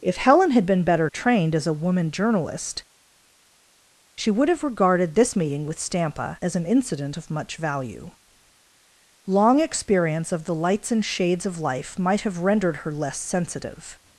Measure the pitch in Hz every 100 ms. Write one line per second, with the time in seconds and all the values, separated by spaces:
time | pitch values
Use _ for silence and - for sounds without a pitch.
0 | 185 180 254 302 381 247 180 185 175 170
1 | 156 - 247 233 160 160 156 151 175 185
2 | 160 147 214 214 - 156 - - - _
3 | _ _ _ _ _ _ _ _ _ _
4 | _ - 226 208 294 339 294 220 185 180
5 | 175 156 240 196 156 143 151 160 - 180
6 | 160 147 117 156 180 180 170 254 - 143
7 | 143 147 - 156 120 - 156 143 127 87
8 | 175 _ _ _ _ _ _ _ _ _
9 | _ _ - 190 220 277 320 - - 190
10 | 165 160 165 170 160 160 175 202 - 226
11 | 208 - 175 175 202 170 151 131 - -
12 | 185 208 220 175 185 214 180 147 160 147
13 | 143 - - 185 170 143 - - - -
14 | _